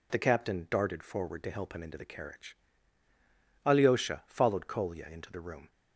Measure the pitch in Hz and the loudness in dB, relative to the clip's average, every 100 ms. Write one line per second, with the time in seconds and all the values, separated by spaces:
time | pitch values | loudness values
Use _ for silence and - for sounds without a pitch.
0 | _ - 135 120 - 92 82 101 101 82 | _ 0 4 4 2 -6 -2 0 0 -4
1 | - 104 87 85 90 92 92 - 82 78 | -8 -6 -6 -6 -8 -8 -8 -10 -12 -12
2 | - - 73 - - - _ _ _ _ | -12 -12 -12 -14 -20 -20 _ _ _ _
3 | _ _ _ _ _ _ 143 143 135 127 | _ _ _ _ _ _ 4 6 8 6
4 | - - _ - 123 98 - - 92 82 | 0 -8 _ 2 2 2 -4 -4 -4 -6
5 | 73 82 85 90 85 78 73 _ _ | -12 -14 -12 -12 -12 -14 -18 _ _